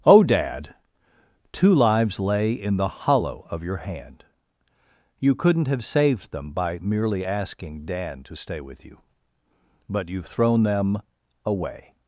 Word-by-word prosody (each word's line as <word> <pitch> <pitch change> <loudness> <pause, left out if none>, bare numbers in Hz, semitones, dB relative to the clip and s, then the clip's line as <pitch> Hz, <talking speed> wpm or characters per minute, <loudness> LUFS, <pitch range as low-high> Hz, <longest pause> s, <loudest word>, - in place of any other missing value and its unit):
Oh, 210 +1 +11
Dad, - - -1 0.8
two 190 +1 +5
lives 110 - +3
lay 105 +3 +1
in 100 -4 -2
the 95 0 +1
hollow - - 0
of 85 - -6
your 90 +3 -5
hand. - - -11 0.9
You 135 0 +4
couldn't 165 -3 +2
have 130 -4 -1
saved 145 - +1
them 75 +1 -9
by 85 0 -3
merely 105 +1 -1
asking 95 -6 -6
Dan 90 -6 -6
to - - -15
stay - - -8
with 70 -2 -16
you; - - -21 0.9
but 100 -3 -3
you've 90 -1 -7
thrown 115 -1 +3
them 100 0 0 0.4
away." - - -5
100 Hz, 145 wpm, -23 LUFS, 90-115 Hz, 0.9 s, Oh